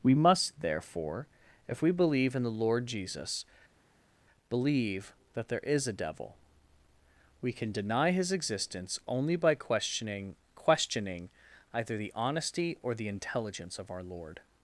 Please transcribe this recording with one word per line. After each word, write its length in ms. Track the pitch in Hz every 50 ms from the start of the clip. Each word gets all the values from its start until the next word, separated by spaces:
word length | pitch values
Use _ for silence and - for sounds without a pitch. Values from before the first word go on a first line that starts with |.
| -
We 120 | 131 131
must, 400 | 143 156 175 185 175 - - - -
therefore, 640 | - 82 78 80 - - - 85 80 76 80 110 147 - - _ - - - _ _
if 140 | - 120 -
we 100 | 156 165
believe 440 | 180 175 180 160 147 131 131 131 127
in 80 | 131 123
the 80 | 117
Lord 360 | 110 110 113 113 117 120 123
Jesus, 580 | 117 123 104 92 87 - 69 67 - - - - _ - - - _ _ _ _ _ _ _ _ _ _ _ _ _ _ _ _ _
believe 640 | 117 123 127 143 147 131 117 104 98 95 98 - - _ _ _ _
that 140 | 120 113 -
there 140 | 120 -
is 260 | - - 147 143 131 127
a 60 | 101
Devil. 420 | - 92 78 78 - - 55 - - - _ _ - _ _ _ _ _ _ _ _ _ _ _ _ _ _ _ _
We 100 | - 123
can 200 | 117 - 120 110
deny 400 | 101 107 101 104 113 123 151 175
his 200 | 180 185 180 180
existence 680 | 190 180 - - 110 95 - - - 92 90 - - - _ -
only 280 | 120 127 139 156 170
by 180 | 170 170 160 151
questioning 800 | 123 - - 117 107 - - - - 113 110 101 101 98 95 - _ _ _ _
questioning 760 | - - - 127 - - - - 117 101 95 90 87 87 92 _ - - - - - - _ -
either 220 | 117 113 - 117
the 160 | 104 107 98 -
honesty 640 | - 117 131 147 160 156 - - 180 170 170 156 -
or 120 | - 127 120
the 140 | 110 113 104
intelligence 680 | 101 98 - - - 123 110 104 95 - 87 90 - -
of 120 | 95 -
our 140 | 92 92 92
Lord. 380 | 90 90 87 82 78 - - - _ _ _